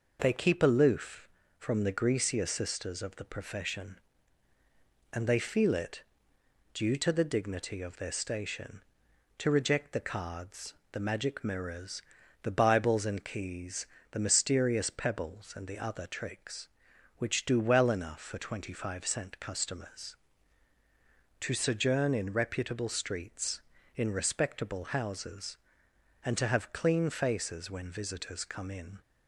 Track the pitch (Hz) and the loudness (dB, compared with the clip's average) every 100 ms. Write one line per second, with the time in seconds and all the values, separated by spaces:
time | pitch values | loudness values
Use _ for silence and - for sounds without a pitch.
0 | _ - 135 - 180 170 147 120 147 95 | _ 0 2 4 2 6 6 8 8 6
1 | - - - _ _ _ - 107 101 95 | -4 -16 -20 _ _ _ -2 2 2 2
2 | 117 131 - 120 90 - 101 - 95 90 | 2 2 0 0 -2 -2 -2 -4 -6 -6
3 | 95 - - - - 104 90 - 95 92 | -8 -10 -10 -10 -8 -6 -6 -8 -10 -14
4 | _ _ _ _ _ _ _ _ _ _ | _ _ _ _ _ _ _ _ _ _
5 | _ 120 113 120 - 220 208 92 85 - | _ -2 2 2 2 4 4 4 -2 -12
6 | - _ _ _ _ _ _ - 110 143 | -20 _ _ _ _ _ _ -2 0 2
7 | 170 160 160 117 101 92 - 95 90 - | 2 2 2 0 -2 -6 -6 -8 -8 -6
8 | 90 - - 110 101 - 98 98 _ _ | -6 -4 -4 -4 -4 -8 -10 -14 _ _
9 | _ _ _ - 151 147 127 147 - - | _ _ _ -2 4 4 4 2 2 -6
10 | - 107 87 85 92 - - - _ 104 | -4 -4 -4 -8 -10 -14 -16 -16 _ -4
11 | 104 107 139 - 107 92 90 85 92 - | -2 0 -2 -2 -4 -2 -4 -8 -10 -12
12 | _ - - _ 110 101 110 110 113 113 | _ -20 -20 _ -2 6 8 8 6 2
13 | 104 101 - 113 95 90 90 - - - | 0 -4 -6 -6 -6 -6 -8 -10 -10 -18
14 | _ 107 104 - - 135 127 113 - - | _ -2 4 4 6 4 4 2 0 -2
15 | 123 104 82 101 - 98 95 101 110 104 | -2 -2 -6 -8 -14 -12 -10 -6 -6 -6
16 | 87 - 101 98 - - - _ _ - | -8 -8 -8 -10 -14 -14 -14 _ _ -20
17 | _ _ 117 - - 123 110 127 123 101 | _ _ -2 -2 4 4 6 6 6 2
18 | 80 82 - 98 - 107 - 90 101 90 | -2 -10 -10 -10 -6 -8 -8 -8 -6 -4
19 | - - 95 - - 92 - 90 - - | -4 -4 -8 -12 -8 -6 -6 -6 -12 -14
20 | - - _ _ _ _ _ _ _ _ | -16 -16 _ _ _ _ _ _ _ _
21 | _ _ _ _ - 127 - 110 131 135 | _ _ _ _ -4 0 0 2 2 4
22 | 143 123 95 104 113 - 120 120 117 - | 4 2 0 0 0 -2 -4 -4 -4 -4
23 | - 92 90 - - - _ _ _ - | -4 -6 -6 -8 -6 -6 _ _ _ -2
24 | 110 95 - - 151 - 107 95 90 139 | 0 2 -2 0 -2 0 -6 -6 -4 -2
25 | 110 95 92 98 - - _ _ _ _ | -2 -6 -10 -10 -14 -14 _ _ _ _
26 | _ _ 131 117 120 120 - - 165 165 | _ _ -2 0 2 2 0 0 2 4
27 | 165 - 131 107 - 85 90 95 90 87 | 2 2 0 0 -2 -8 -8 -8 -8 -6
28 | 104 92 - 87 - - 95 95 90 98 | -6 -6 -8 -10 -8 -8 -6 -8 -10 -14
29 | _ _ | _ _